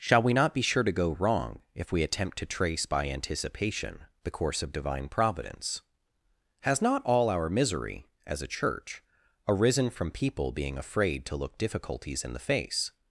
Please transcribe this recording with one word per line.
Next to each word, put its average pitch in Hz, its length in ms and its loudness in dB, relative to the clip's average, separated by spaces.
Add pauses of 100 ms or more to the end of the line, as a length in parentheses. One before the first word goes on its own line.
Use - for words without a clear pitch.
shall 120 160 8
we 120 140 4
not 139 180 4
be 127 120 0
sure - 180 2
to 107 100 4
go 85 280 2
wrong, 87 400 2 (160)
if - 160 -6
we 85 100 2
attempt 87 340 -2
to - 80 -6
trace 82 440 -2
by 71 200 0
anticipation 76 920 -4 (240)
the - 80 -2
course - 320 -2
of 73 80 -6
divine 69 360 -2
Providence? 76 720 -2 (800)
"Has 139 200 0
not 254 240 2
all 120 240 4
our 85 220 0
misery, 71 560 0 (180)
as - 160 -4
a 67 60 -6
Church, - 560 -4 (440)
arisen 117 440 4
from - 180 -2
people 73 420 -2
being 69 240 -4
afraid 71 520 0
to - 80 -6
look 69 240 -4
difficulties - 680 -4
in 62 80 -6
the 62 60 -8
face? - 520 -2 (180)